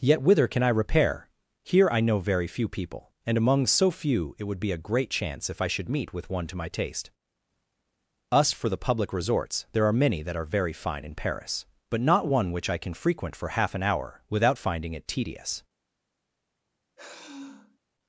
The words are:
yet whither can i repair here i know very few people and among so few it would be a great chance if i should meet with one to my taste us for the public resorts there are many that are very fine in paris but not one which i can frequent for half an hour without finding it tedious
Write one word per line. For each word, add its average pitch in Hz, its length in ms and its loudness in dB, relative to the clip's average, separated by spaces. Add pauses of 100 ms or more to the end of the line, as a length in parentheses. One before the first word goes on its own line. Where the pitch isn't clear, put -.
yet 139 220 4
whither 151 240 6
can 123 160 2
i 127 60 4
repair 110 600 2 (340)
here 185 240 4
i 113 140 2
know 113 160 4
very 90 300 2
few 113 200 -2
people - 440 -8 (120)
and 117 140 2
among 127 300 4
so 190 240 4
few 101 480 -2
it 107 60 -6
would 101 140 -4
be 101 120 -2
a 85 180 -6
great 123 220 0
chance 76 360 -4
if - 140 -6
i 92 60 2
should 87 200 -4
meet 131 240 -4
with 87 160 -6
one 90 200 -4
to 87 80 -10
my 85 140 -6
taste - 420 -6 (1200)
us 143 200 4
for - 160 -4
the 95 120 -2
public 113 340 -2
resorts 92 600 -2
there 110 120 4
are 107 80 4
many 113 300 2
that 82 120 -4
are 82 220 -2
very 90 160 0
fine 73 320 -6
in 78 80 -10
paris - 540 -6 (240)
but 113 100 0
not 165 260 2
one 120 240 2
which 87 160 -4
i 87 120 -2
can 87 160 -6
frequent 170 400 -2
for 85 140 -6
half 107 260 0
an 92 80 -2
hour 80 440 -2
without 110 300 2
finding 82 380 -4
it 73 120 -10
tedious - 580 -6 (2500)